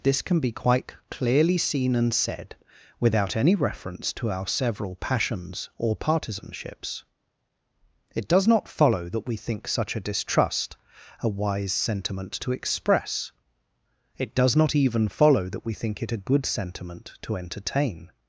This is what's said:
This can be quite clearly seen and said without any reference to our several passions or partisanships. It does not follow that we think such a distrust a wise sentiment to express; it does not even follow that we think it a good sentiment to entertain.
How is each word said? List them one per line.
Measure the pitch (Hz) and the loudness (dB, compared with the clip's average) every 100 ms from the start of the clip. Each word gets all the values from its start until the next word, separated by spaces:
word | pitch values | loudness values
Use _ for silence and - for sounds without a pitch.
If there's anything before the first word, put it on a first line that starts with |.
This | 135 135 | 2 0
can | - 175 | 2 2
be | 131 | 2
quite | - 123 127 - - _ | 0 2 2 0 -20 _
clearly | - 123 135 165 180 | -2 2 4 4 2
seen | - 143 127 | 0 0 2
and | 120 120 | 2 2
said | - - 85 95 - _ - - _ | 0 -2 -6 -10 -16 _ -20 -20 _
without | 117 104 98 | 2 4 2
any | 110 135 | 2 4
reference | 196 110 - 92 87 - | 4 0 -2 -8 -6 -8
to | - 113 | -4 -4
our | 92 | -2
several | 95 - 123 107 101 | -4 -2 -2 -2 -6
passions | 92 - 127 - 104 87 87 - - | -6 -2 0 0 -4 -6 -10 -12 -2
or | 117 | 0
partisanships. | 110 - 160 - 95 - - - - - - _ _ _ _ _ _ _ _ _ _ _ | 0 0 0 -2 -10 -10 -12 -12 -12 -12 -12 _ _ _ _ _ _ _ _ _ _ _
It | 123 104 | -8 2
does | 180 190 | 2 4
not | 226 - | 2 0
follow | - 139 98 87 | 2 4 4 -2
that | 110 | -4
we | 113 110 | -4 -6
think | - 107 - | -4 -6 -4
such | - 110 | -4 -2
a | 113 | -4
distrust | 98 101 - - 104 - - - _ - - - | -4 -6 0 2 2 0 -6 -12 _ -20 -20 -4
a | 113 | -4
wise | 98 104 101 98 | 0 -2 -2 -2
sentiment | - - 101 - 95 95 | -4 -2 -4 -4 -6 -6
to | - 123 | -6 -6
express; | 127 - - - 196 - - - _ _ _ _ _ _ _ _ - | -4 -4 -4 2 0 0 -8 -8 _ _ _ _ _ _ _ _ -8
it | 123 | -2
does | - 127 | 2 4
not | 139 156 | 4 4
even | 147 135 113 107 | 4 2 2 0
follow | - 151 123 92 | 4 6 6 2
that | 95 | -6
we | 117 | -6
think | 107 113 104 | -4 -4 -4
it | 110 | -4
a | 110 95 | -4 0
good | 139 131 | 0 0
sentiment | - 92 - 87 85 - - | -4 -6 -8 -10 -12 -16 -14
to | - 98 | -6 -6
entertain. | 87 - - 139 143 82 85 _ | -4 -8 -4 0 0 -4 -14 _